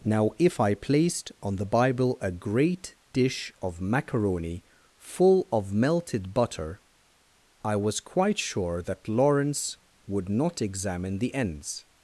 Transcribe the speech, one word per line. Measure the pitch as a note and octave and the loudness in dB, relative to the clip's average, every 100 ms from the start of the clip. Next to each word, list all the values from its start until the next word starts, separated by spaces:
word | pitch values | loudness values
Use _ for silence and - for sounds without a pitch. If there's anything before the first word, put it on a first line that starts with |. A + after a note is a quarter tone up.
Now, | G#2+ G#2+ A2 - | 2 2 2 4
if | F3 - | 2 4
I | G#2 | 2
placed | G2+ - D3 E3+ - - - | 2 2 2 2 -2 -10 -8
on | G2+ G2 | -6 -4
the | |
Bible | G2+ A#2 B2+ B2 B2+ B2 | 0 2 2 2 0 0
a | G2 | -4
great | F2+ G2+ A2 D#3+ F3+ - - _ | -4 -2 2 2 0 -8 -18 _
dish | C3 B2+ - - _ | 0 0 0 -10 _
of | F#2+ E2+ | -8 -4
macaroni | F#2 B2+ - B2 G#2 F2+ E2 F2 _ _ _ _ | -2 -2 0 0 0 0 -4 -8 _ _ _ _
full | - - F#3 F#3+ - | -18 4 6 6 4
of | A2+ G2 | -2 0
melted | G#2 C3 E3+ E3+ A#2+ F#2 | 0 2 0 -2 -6 -2
butter | G2+ A#2 - D#2+ F#2+ _ _ _ _ _ _ _ _ | 0 0 -2 -10 -10 _ _ _ _ _ _ _ _
I | G#2+ | -2
was | G#2+ G#2+ - | 0 0 -2
quite | - F3+ G3 G#3 | -4 0 0 0
sure | - - F2 F2 | -4 -4 -2 -4
that | F2+ F#2 - | -4 -8 -2
Lawrence | A2 C#3 C#3+ C#3+ D3 - - _ _ - | 2 4 4 0 -2 -6 -10 _ _ -4
would | G2 F2+ | -4 0
not | G#2 E3 - | 0 0 -2
examine | G#2+ F#2+ F#2+ F2+ F#2 F#2+ | -4 -4 -4 -4 -4 -2
the | A#2+ | -2
ends. | C#3 G#2+ D2+ - - - _ | -2 -4 -4 -10 -12 -16 _